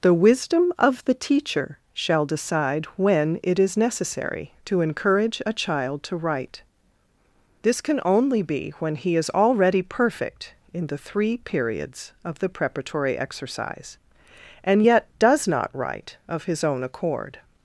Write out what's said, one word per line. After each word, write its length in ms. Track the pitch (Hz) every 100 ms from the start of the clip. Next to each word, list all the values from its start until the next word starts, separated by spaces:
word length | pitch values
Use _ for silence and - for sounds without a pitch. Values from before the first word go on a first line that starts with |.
The 120 | 180
wisdom 580 | 175 202 262 - 330 359 -
of 260 | 262 254
the 80 | -
teacher 640 | 254 - 285 - - 139 147 _
shall 320 | - - 160
decide 600 | 147 156 - 160 139 147 160 -
when 420 | 196 170 151 165
it 160 | - 180
is 180 | 190 208
necessary 760 | 233 - 180 - - - 151 _
to 160 | - 185
encourage 640 | 160 151 202 196 226 -
a 80 | 214
child 500 | 220 - 151 127 147
to 120 | - 175
write. 460 | 165 143 131 - _ _ _ _ _ _ _ _ _ _
This 180 | 220 247
can 180 | - 285 180
only 360 | 202 269 233
be 280 | 165 143 - -
when 180 | 160 156
he 200 | 185 165
is 120 | 156
already 520 | - 220 240 185 185
perfect 720 | 180 - 233 - - - - _ _
in 140 | 175 151
the 100 | 143
three 400 | - 202 214 240
periods 760 | - 165 117 92 73 - - _
of 140 | 170 156
the 100 | 185
preparatory 680 | - 143 - 131 156 135 -
exercise, 800 | 139 - 135 - - - - - _ _ _ - - -
and 220 | - 202
yet 240 | 220 233 - _
does 300 | 226 294 -
not 220 | 139 -
write 420 | 135 85 - - - -
of 160 | 165
his 180 | - 160
own 220 | 156 131
accord. 560 | 127 - 170 127 - - _ _